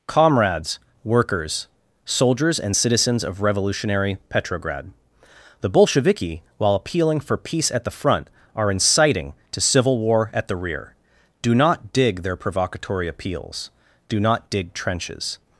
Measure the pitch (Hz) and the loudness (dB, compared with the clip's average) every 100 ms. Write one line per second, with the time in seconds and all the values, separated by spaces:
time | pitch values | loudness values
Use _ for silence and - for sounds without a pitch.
0 | - 151 160 135 101 82 82 - _ _ | 0 4 6 6 4 0 -6 -10 _ _
1 | 107 120 117 90 78 - - _ _ _ | 0 2 2 -2 -4 -8 -10 _ _ _
2 | - - 127 127 160 160 104 98 120 117 | -6 2 2 4 2 0 -2 0 2 2
3 | - 120 82 95 104 101 98 98 107 98 | 2 0 -2 0 0 2 -2 -2 -2 0
4 | 98 95 _ - - 87 80 69 82 - | 0 -4 _ -4 -4 -8 -6 -8 -12 -20
5 | _ _ _ - - _ 104 156 208 143 | _ _ _ -20 -20 _ 2 6 6 4
6 | 139 202 85 80 _ _ 104 101 - 175 | 2 0 -4 -8 _ _ 2 2 0 0
7 | 160 156 - 107 - 165 - 120 101 - | 2 0 -2 -6 -4 -4 -2 -4 -6 -2
8 | 147 92 69 _ _ - 104 95 - - | 0 0 -4 _ _ -2 -2 0 2 4
9 | 156 101 71 - _ - - 139 123 123 | 4 2 -6 -14 _ -4 2 2 4 0
10 | 110 113 110 117 - 92 87 76 - _ | 2 2 2 -4 -4 -6 -4 -6 -10 _
11 | _ _ _ _ 117 117 156 170 104 131 | _ _ _ _ 0 4 4 0 -2 0
12 | 123 90 92 90 104 85 - - - 95 | 2 0 -6 -4 -4 -2 -4 -6 -6 -4
13 | 85 - 98 82 50 - - _ _ _ | -4 -6 -8 -8 -10 -14 -14 _ _ _
14 | _ 107 107 117 _ 101 87 - - 87 | _ 0 2 0 _ -4 -4 -6 -6 -4
15 | - - - - _ | -8 -10 -10 -12 _